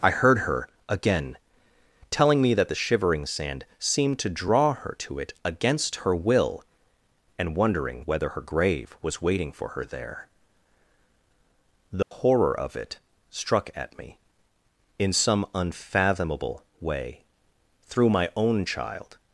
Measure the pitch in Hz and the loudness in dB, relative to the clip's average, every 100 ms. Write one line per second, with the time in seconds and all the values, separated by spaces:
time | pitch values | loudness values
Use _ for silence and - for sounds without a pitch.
0 | 92 - 127 120 82 64 - _ - 101 | 2 4 4 4 0 -4 -6 _ -6 0
1 | 110 90 67 - _ _ _ _ _ _ | 2 0 -2 -12 _ _ _ _ _ _
2 | - - 147 147 127 104 92 - - 113 | -10 2 4 6 4 4 2 -2 0 2
3 | 92 78 73 - 71 69 - _ - - | 2 0 -4 -8 -8 -8 -14 _ -4 0
4 | 139 135 107 85 92 117 147 127 - - | 0 0 -4 -4 2 2 2 -2 -10 -12
5 | - 69 69 - 87 82 120 151 - - | -10 -8 -8 -6 -6 0 0 0 -4 -2
6 | 98 87 95 123 71 - _ _ _ _ | 0 2 4 4 2 -4 _ _ _ _
7 | _ _ _ - 87 80 110 87 64 62 | _ _ _ -6 -4 2 2 2 -4 -6
8 | 71 78 76 - 65 78 92 76 - - | -4 -2 -2 -6 -4 2 2 0 -6 -8
9 | 80 - 85 95 73 - - - 62 - | -6 -2 0 0 -4 -8 -10 -8 -8 -10
10 | - - - _ _ _ _ _ _ _ | -10 -14 -18 _ _ _ _ _ _ _
11 | _ _ _ _ _ _ _ _ _ 92 | _ _ _ _ _ _ _ _ _ -4
12 | - - 127 127 80 - 67 62 55 - | -4 2 4 4 4 0 -4 -8 -10 -14
13 | _ _ _ - - 107 - - 64 - | _ _ _ -12 0 0 0 -10 -12 -12
14 | 60 - _ _ _ _ _ _ _ - | -18 -20 _ _ _ _ _ _ _ -2
15 | 98 92 - 104 98 95 87 - - 98 | 0 2 2 2 0 -2 -4 -6 -2 2
16 | 95 90 82 73 62 55 _ _ 80 71 | 2 2 -2 -2 -4 -8 _ _ -6 -4
17 | 62 - _ _ _ _ _ _ _ - | -6 -12 _ _ _ _ _ _ _ 4
18 | 120 98 87 - 113 110 90 - 60 - | 4 4 0 0 0 0 -2 -6 -8 -10
19 | - - _ | -16 -20 _